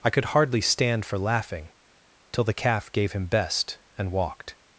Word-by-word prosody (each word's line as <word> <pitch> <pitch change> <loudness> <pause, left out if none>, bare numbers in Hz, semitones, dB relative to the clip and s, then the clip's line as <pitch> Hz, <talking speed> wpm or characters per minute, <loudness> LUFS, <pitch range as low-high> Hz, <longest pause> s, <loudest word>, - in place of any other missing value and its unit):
I - - +5
could 140 - +2
hardly 135 -7 +3
stand 115 -2 +3
for 100 - -4
laughing, 100 -6 -2 0.6
till 120 - +1
the 110 -2 -1
calf 115 -4 0
gave 105 -1 0
him 100 -3 -4
best 85 - 0 0.2
and 95 -2 -4
walked. 95 -3 -4
105 Hz, 175 wpm, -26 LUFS, 95-120 Hz, 0.6 s, I